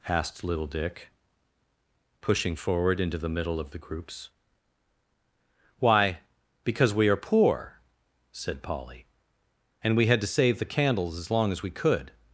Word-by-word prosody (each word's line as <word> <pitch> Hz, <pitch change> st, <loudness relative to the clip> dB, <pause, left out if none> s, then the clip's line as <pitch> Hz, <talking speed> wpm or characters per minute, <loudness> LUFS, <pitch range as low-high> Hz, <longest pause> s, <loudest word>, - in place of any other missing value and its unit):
asked 80 Hz, -5 st, -2 dB
little 85 Hz, -3 st, -3 dB
Dick, 80 Hz, +3 st, -6 dB, 1.1 s
pushing 85 Hz, -, 0 dB
forward 90 Hz, +3 st, 0 dB
into 85 Hz, -2 st, -1 dB
the 85 Hz, 0 st, -5 dB
middle 85 Hz, 0 st, -3 dB
of 75 Hz, -3 st, -8 dB
the -, -, -11 dB
groups. 80 Hz, +2 st, -11 dB, 1.5 s
"Why, 105 Hz, -8 st, +5 dB, 0.4 s
because -, -, +2 dB
we 105 Hz, 0 st, +4 dB
are 100 Hz, -1 st, +4 dB
poor," 220 Hz, -, +2 dB, 0.5 s
said -, -, -7 dB
Polly, 60 Hz, -1 st, -9 dB, 0.8 s
"and 110 Hz, 0 st, +2 dB
we 115 Hz, -1 st, +5 dB
had 120 Hz, 0 st, +5 dB
to 100 Hz, -, -2 dB
save 125 Hz, +1 st, +3 dB
the -, -, -3 dB
candles 100 Hz, -, 0 dB
as 85 Hz, -1 st, -9 dB
long 110 Hz, -3 st, +2 dB
as 90 Hz, 0 st, -5 dB
we 95 Hz, -, -5 dB
could. -, -, 0 dB
90 Hz, 145 wpm, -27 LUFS, 80-110 Hz, 1.5 s, Why